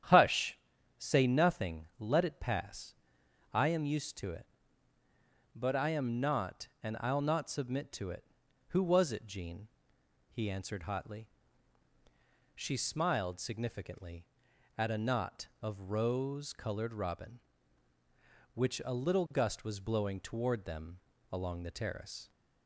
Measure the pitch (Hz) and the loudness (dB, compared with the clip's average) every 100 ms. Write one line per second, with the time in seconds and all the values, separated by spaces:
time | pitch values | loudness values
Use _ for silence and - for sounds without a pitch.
0 | - 180 113 - - - _ _ _ _ | 10 10 10 4 -2 -8 _ _ _ _
1 | - 139 127 131 175 - 92 80 80 - | 2 6 6 6 4 4 -4 -4 -12 -8
2 | 110 147 175 - - 98 101 - - _ | 2 2 2 -4 -2 -2 -2 -14 -16 _
3 | _ _ _ _ _ 107 147 165 147 151 | _ _ _ _ _ 0 2 2 0 -2
4 | - - 101 82 - _ _ _ _ _ | -4 -8 -6 -8 -12 _ _ _ _ _
5 | _ _ _ _ _ 113 123 131 151 156 | _ _ _ _ _ -4 -2 0 0 0
6 | 127 120 139 135 92 - - _ 110 113 | 0 0 2 0 -2 -8 -18 _ -6 -4
7 | 120 143 147 160 - - 123 135 127 - | 0 0 2 0 -2 -6 -2 -4 -4 -8
8 | 95 - _ _ _ _ _ 180 180 180 | -6 -6 _ _ _ _ _ 0 4 4
9 | 160 113 110 98 85 87 107 _ _ _ | 4 -2 -6 -8 -8 -10 -14 _ _ _
10 | _ _ _ - 104 95 - 101 95 98 | _ _ _ -4 -2 -2 -6 -8 -4 -6
11 | - 107 113 _ _ _ _ _ _ _ | -6 -12 -14 _ _ _ _ _ _ _
12 | - _ _ _ _ - - 131 - 151 | -20 _ _ _ _ -12 -4 -4 -4 0
13 | 175 131 90 90 - 107 117 - 92 - | 2 2 0 -4 -8 -2 -4 -4 -10 -10
14 | 87 85 - _ _ _ _ - 110 107 | -10 -12 -14 _ _ _ _ -2 0 2
15 | 113 123 92 - - _ 110 101 95 104 | 0 0 -2 -8 -18 _ -6 -6 -2 2
16 | 117 127 135 143 143 - 117 104 113 110 | 2 2 -2 -4 -8 -8 -4 -2 -4 -2
17 | 92 85 87 117 _ _ _ _ _ _ | -2 -4 -10 -16 _ _ _ _ _ _
18 | _ _ - - - 117 127 - - 123 | _ _ -20 -20 -14 -2 -2 0 -4 -2
19 | 143 185 170 - 113 - 110 104 98 110 | 0 0 0 0 0 -2 -6 -6 0 0
20 | 101 95 - 117 123 117 90 80 80 90 | 0 -4 -6 -2 0 0 -4 -8 -8 -14
21 | _ _ _ 92 90 87 85 - 107 - | _ _ _ -4 -2 -4 -6 -4 -6 -6
22 | 95 - - _ _ _ | -12 -16 -16 _ _ _